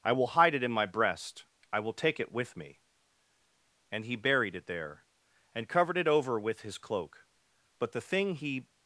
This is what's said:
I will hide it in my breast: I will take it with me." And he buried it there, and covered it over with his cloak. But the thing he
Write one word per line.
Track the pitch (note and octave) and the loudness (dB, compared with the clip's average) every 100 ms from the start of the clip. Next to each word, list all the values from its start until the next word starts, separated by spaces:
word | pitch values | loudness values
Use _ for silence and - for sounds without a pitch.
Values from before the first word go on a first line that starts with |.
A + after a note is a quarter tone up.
I | A2 | 2
will | B2+ A#2+ | 2 4
hide | C3 E3+ | 6 6
it | C#3 | 6
in | B2 | 0
my | A2+ | 0
breast: | G#2 G#2 G#2+ E2 - - - _ _ | 0 2 2 2 -10 -14 -20 _ _
I | G#2+ | -2
will | A2 | -2
take | - D#3+ D3+ | 0 -2 0
it | A#2+ | -4
with | A2+ B2 | -4 -6
me." | F#2 C#2+ - _ _ _ _ _ _ _ _ _ _ _ | -10 -16 -18 _ _ _ _ _ _ _ _ _ _ _
And | G#2+ | -8
he | A2 | -6
buried | A#2+ C3+ C3+ G#2 | -4 0 0 0
it | F2+ - | -6 -8
there, | E2+ D#2 D2 _ _ _ _ _ | -8 -8 -12 _ _ _ _ _
and | A#2 A2+ | -10 -2
covered | F3 F3 F3+ | 0 2 2
it | D#3+ | 2
over | D3+ C3 A2+ | 2 2 -2
with | G#2+ G#2+ | -2 -4
his | G#2+ - | -10 -12
cloak. | - G#2 D#2 - _ _ _ _ _ _ | -6 -4 -4 -14 _ _ _ _ _ _
But | A#2+ | -4
the | - | -4
thing | - F#3+ G3 | -2 -2 0
he | D#3+ D3 C3 - _ | -4 -6 -6 -8 _